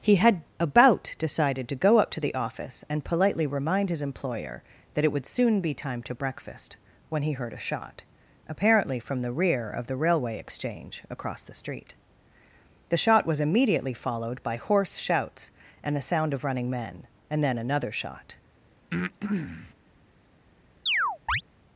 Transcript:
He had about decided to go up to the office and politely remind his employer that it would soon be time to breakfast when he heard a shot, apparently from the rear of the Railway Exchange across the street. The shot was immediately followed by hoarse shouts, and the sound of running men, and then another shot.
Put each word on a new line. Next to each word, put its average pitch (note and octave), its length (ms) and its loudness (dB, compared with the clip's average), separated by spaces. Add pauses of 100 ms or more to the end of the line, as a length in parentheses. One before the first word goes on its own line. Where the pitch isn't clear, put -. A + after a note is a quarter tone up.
He G#3 120 8
had F#3+ 260 4 (180)
about A3+ 600 6
decided C#3 500 0
to C#3 60 -2
go G#3 240 6
up - 120 2
to - 80 -6
the D3 140 -2
office B2+ 560 -4
and D3+ 160 -2
politely E3+ 400 2
remind D#3 460 0
his D#3 100 -2
employer A#2 640 -6 (320)
that D3+ 100 2
it D3+ 60 4
would C3 160 -4
soon A#3 340 2
be D#3+ 140 -2
time B2 280 -6
to B2+ 120 -8
breakfast - 600 -8 (320)
when D#3 120 0
he D3+ 120 0
heard A#2+ 200 -4
a - 60 -10
shot, - 460 -8 (420)
apparently G3 520 2
from B2+ 220 -4
the B2 100 -2
rear C3 380 0
of B2 160 -6
the C3 100 -4
Railway C3 440 0
Exchange - 720 -10
across - 320 -8
the - 100 -14
street. - 400 -10 (960)
The E3+ 80 4
shot A3 300 4
was D3+ 120 0
immediately D#3 540 2
followed A#2 480 -4
by A#2 140 -2
hoarse G3 420 0
shouts, - 560 -2 (320)
and D3 100 0
the C#3+ 80 0
sound D#3 300 0
of C#3 140 -4
running B2+ 240 -2
men, A#2+ 360 -6 (240)
and D3+ 140 2
then B2+ 140 2
another B2 340 -2
shot. - 440 -10 (3500)